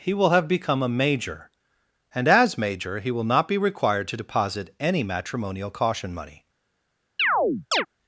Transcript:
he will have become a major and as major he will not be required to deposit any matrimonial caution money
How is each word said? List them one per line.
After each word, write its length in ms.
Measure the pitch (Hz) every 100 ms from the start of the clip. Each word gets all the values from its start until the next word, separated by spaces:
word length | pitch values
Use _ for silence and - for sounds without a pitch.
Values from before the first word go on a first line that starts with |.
he 140 | -
will 160 | 202 185
have 160 | 175 156
become 340 | 180 - 135
a 80 | 127
major 600 | 120 139 139 90 80 - _ _ _ _ _ _
and 120 | 127 127
as 300 | 208 247 -
major 440 | 107 95 90 101
he 100 | 113
will 120 | 117
not 240 | 113 131 165
be 120 | 202
required 480 | 202 196 113 101 98
to 100 | 113
deposit 560 | - 120 101 101 92 _
any 240 | 151 185
matrimonial 680 | 101 92 - 123 98 95 101
caution 420 | - 117 113 95
money 320 | 87 76 76 _ _ _ _ _ _ _ - - 988 508 240 151 - - _